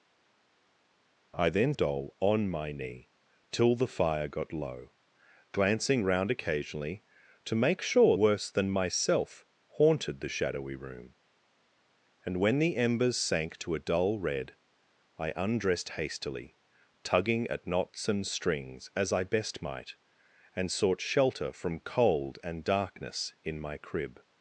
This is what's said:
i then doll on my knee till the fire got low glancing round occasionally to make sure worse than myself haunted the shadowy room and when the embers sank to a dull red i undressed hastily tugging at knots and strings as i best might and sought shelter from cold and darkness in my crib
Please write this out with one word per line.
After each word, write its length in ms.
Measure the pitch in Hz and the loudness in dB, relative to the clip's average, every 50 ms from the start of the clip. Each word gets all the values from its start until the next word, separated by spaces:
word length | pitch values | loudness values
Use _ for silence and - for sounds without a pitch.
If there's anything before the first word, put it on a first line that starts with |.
| _ _ _ _ _ _ _ _ _ _ _ _ _ _ _ _ _ _ _ _ _ _ _ _ _ _ - | _ _ _ _ _ _ _ _ _ _ _ _ _ _ _ _ _ _ _ _ _ _ _ _ _ _ -2
i 120 | 90 87 85 | 2 2 4
then 260 | 80 95 117 147 | 4 4 2 2
doll 420 | 143 - 85 76 71 69 71 69 _ _ | 2 2 0 0 0 -2 -4 -8 _ _
on 300 | 95 98 107 110 107 95 | 2 2 4 2 0 -2
my 240 | 85 78 76 76 73 | -2 -4 -6 -6 -6
knee 360 | 69 65 64 62 64 - _ _ _ _ _ _ _ _ _ | -8 -8 -8 -10 -14 -18 _ _ _ _ _ _ _ _ _
till 260 | - - 117 120 123 | 0 2 4 4 4
the 120 | 120 127 | 2 0
fire 400 | 117 - - 90 80 78 76 76 | -4 0 0 2 2 2 0 -2
got 240 | 73 - 80 73 - | -4 -4 -6 -6 -4
low 400 | 82 78 73 65 65 64 65 - _ _ _ _ _ _ _ _ - _ _ _ - | -4 -6 -6 -6 -8 -12 -14 -18 _ _ _ _ _ _ _ _ -20 _ _ _ 0
glancing 500 | 101 98 98 110 110 - - 139 127 98 | 2 2 4 2 2 2 2 2 2 4
round 280 | 92 92 92 95 104 | 2 2 2 2 0
occasionally 720 | 127 - - 87 78 76 73 - - 78 73 76 92 110 _ _ _ _ - - - _ _ | -2 -2 -2 -2 -2 -2 -2 -6 -8 -6 -6 -6 -6 -8 _ _ _ _ -20 -20 -20 _ _
to 100 | - 113 | -4 0
make 260 | 113 120 147 185 - | 2 2 2 0 -2
sure 360 | - - - 247 240 185 101 95 | -4 2 6 8 8 8 8 6
worse 320 | 104 107 104 101 - - | 6 6 4 2 -2 -2
than 200 | _ 101 98 98 | _ 0 2 2
myself 760 | 98 98 92 90 - - - - 180 120 82 - - - _ _ _ _ _ _ | 2 0 0 0 -2 -2 0 2 2 0 0 -4 -8 -20 _ _ _ _ _ _
haunted 520 | - - 151 156 160 143 - - 73 67 | 2 4 6 6 6 2 -2 -8 -8 -6
the 80 | 69 69 | -6 -6
shadowy 480 | - - 82 67 65 71 67 69 69 | -4 -2 -2 -2 -2 -4 -6 -6 -8
room 380 | 67 67 65 64 62 62 62 _ _ _ _ _ _ _ _ _ _ _ _ _ _ _ _ _ _ _ _ _ _ _ | -8 -10 -12 -12 -14 -14 -18 _ _ _ _ _ _ _ _ _ _ _ _ _ _ _ _ _ _ _ _ _ _ _
and 140 | 92 92 90 | -4 0 2
when 180 | 95 107 127 143 | 2 4 4 4
the 180 | 160 170 156 | 2 2 2
embers 400 | 110 120 117 120 113 123 127 117 | 2 2 2 2 2 2 0 0
sank 400 | - - - 92 82 80 82 - - | -2 -2 0 0 0 0 -4 -8 -10
to 140 | - 90 82 | -4 -4 -4
a 100 | 76 - | -2 0
dull 340 | - 85 85 90 98 113 104 | 0 2 2 2 2 0 -2
red 360 | 87 78 71 67 65 - - _ _ _ _ _ _ _ _ _ _ _ _ - | -2 -2 -2 -4 -6 -8 -14 _ _ _ _ _ _ _ _ _ _ _ _ -6
i 140 | 80 80 - | -6 -4 -2
undressed 600 | 85 92 104 117 113 98 95 90 - - - - | -2 -2 -2 -2 0 2 0 0 0 -2 -8 -6
hastily 600 | - 80 73 - - - 73 67 62 62 - _ _ _ _ _ _ _ _ _ _ | -6 -6 -6 -6 -8 -8 -8 -8 -8 -10 -12 _ _ _ _ _ _ _ _ _ _
tugging 460 | _ - - 90 98 110 113 117 120 - | _ 2 2 2 2 2 0 0 -2 -4
at 180 | 71 73 _ | -4 -6 _
knots 400 | 87 87 90 90 - _ - - | -2 0 0 0 -2 _ -6 -2
and 200 | - 104 101 95 | -2 -2 -2 -2
strings 640 | - - - - 92 80 71 67 65 65 64 - - _ | -4 -8 -2 0 0 0 0 -4 -10 -14 -16 -18 -8 _
as 200 | 95 98 92 104 | -2 0 0 0
i 100 | 92 95 | -2 0
best 380 | - - 110 107 - - - | 0 0 -2 -2 -4 -8 -8
might 340 | - 73 67 62 - - - _ _ _ _ _ _ _ _ _ - _ _ | -8 -8 -8 -8 -12 -14 -18 _ _ _ _ _ _ _ _ _ -20 _ _
and 160 | 92 92 87 | -4 -4 -2
sought 300 | - - 107 95 92 - | 0 2 2 2 2 0
shelter 540 | - - - 143 135 131 - - 76 67 | -2 0 2 2 2 2 0 -2 -6 -6
from 260 | - - - 90 82 80 | -6 -6 -4 -4 -4 -4
cold 640 | _ - - 123 120 104 82 73 69 69 65 - | _ -4 2 4 4 4 4 2 0 -4 -8 -10
and 220 | - 87 85 82 78 | -8 -8 -8 -4 -2
darkness 680 | 104 98 98 98 90 _ - 69 60 - - - - _ _ _ | 0 0 0 0 -4 _ -12 -12 -10 -8 -8 -10 -10 _ _ _
in 160 | 80 78 78 | -8 -6 -6
my 180 | 76 73 73 71 | -8 -8 -10 -10
crib 460 | - - - 85 71 65 64 - _ _ _ _ | -10 -6 -6 -4 -4 -6 -10 -18 _ _ _ _